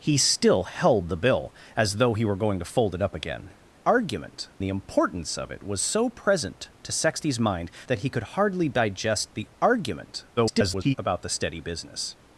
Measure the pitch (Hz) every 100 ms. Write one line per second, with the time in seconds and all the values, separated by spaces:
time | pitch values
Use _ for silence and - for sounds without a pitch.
0 | - 143 - - 226 107 87 - 170 113
1 | 85 87 120 98 65 - - - 107 101
2 | 123 107 110 98 107 95 85 - 107 87
3 | 98 80 80 60 67 - - - - 233
4 | 190 98 - - - - 95 98 - -
5 | 302 90 80 - - - 95 101 - 214
6 | 247 - - 196 95 - - - - -
7 | 160 - 160 117 113 90 85 - - 117
8 | 131 123 101 - 208 180 160 120 110 95
9 | 110 107 - - 104 - 185 240 151 73
10 | - - - - 113 - 95 95 139 131
11 | 104 90 87 - 85 82 82 82 - -
12 | - - -